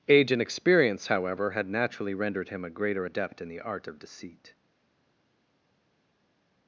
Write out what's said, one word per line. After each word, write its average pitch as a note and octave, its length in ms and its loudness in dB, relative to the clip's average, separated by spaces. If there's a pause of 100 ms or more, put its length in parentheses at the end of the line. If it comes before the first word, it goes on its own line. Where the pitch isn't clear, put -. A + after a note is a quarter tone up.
Age C#3+ 240 8
and A#2+ 100 2
experience, C3 680 2
however, F#2+ 440 0
had G2 180 -4
naturally G#2+ 460 -2
rendered F#2+ 340 -4
him F#2 160 -8
a E2+ 40 -10
greater G2 360 -4
adept F2+ 380 -6
in E2+ 80 -10
the E2 100 -12
art G2+ 280 -8
of D#2 120 -14
deceit. - 540 -18 (2250)